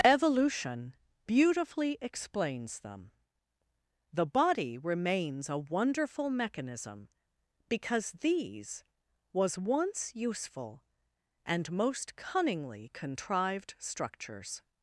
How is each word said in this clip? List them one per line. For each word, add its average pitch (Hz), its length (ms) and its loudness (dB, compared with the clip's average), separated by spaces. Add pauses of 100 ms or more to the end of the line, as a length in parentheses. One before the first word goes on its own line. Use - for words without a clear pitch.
Evolution 254 920 4 (320)
beautifully 302 720 4
explains 139 800 -4
them. 101 320 -12 (1000)
The 170 120 4
body 214 520 4
remains 170 720 0
a 143 80 -2
wonderful 262 720 0
mechanism 127 800 -6 (580)
because 233 460 -2
these 175 720 -2 (480)
was 185 260 2
once 285 560 -2
useful 139 680 -6 (600)
and 170 240 0
most 214 460 -2
cunningly 147 800 -2
contrived 190 840 -2
structures. - 840 -8 (220)